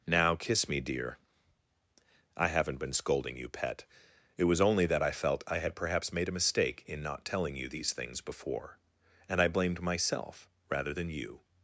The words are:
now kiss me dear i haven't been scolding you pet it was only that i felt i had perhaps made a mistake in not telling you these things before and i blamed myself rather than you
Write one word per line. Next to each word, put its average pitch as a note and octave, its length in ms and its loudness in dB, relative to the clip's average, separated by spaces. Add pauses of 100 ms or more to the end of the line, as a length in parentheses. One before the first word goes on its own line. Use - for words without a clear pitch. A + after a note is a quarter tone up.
now E2+ 280 4
kiss - 320 0
me C#2 140 -2
dear B1+ 360 -4 (1160)
i E2+ 120 2
haven't D2+ 300 2
been C2+ 160 -6
scolding C2 440 0
you B1 120 -8
pet - 360 -6 (520)
it F2+ 80 4
was E2+ 160 6
only G2 260 6
that D2+ 160 2
i D2 80 2
felt C#2+ 360 0
i E2+ 120 -2
had D#2+ 160 -4
perhaps E2+ 360 -2
made F2 160 0
a F#2+ 40 -2
mistake F2 560 0
in D2+ 140 -6
not D2 240 -6
telling E2 300 -2
you C2 140 -8
these - 240 -4
things B1 280 -8
before - 580 -8 (500)
and F2+ 120 2
i F2 60 6
blamed F2+ 340 2
myself - 680 -4 (200)
rather C#2 240 -2
than E2+ 180 -4
you B1+ 320 -8 (220)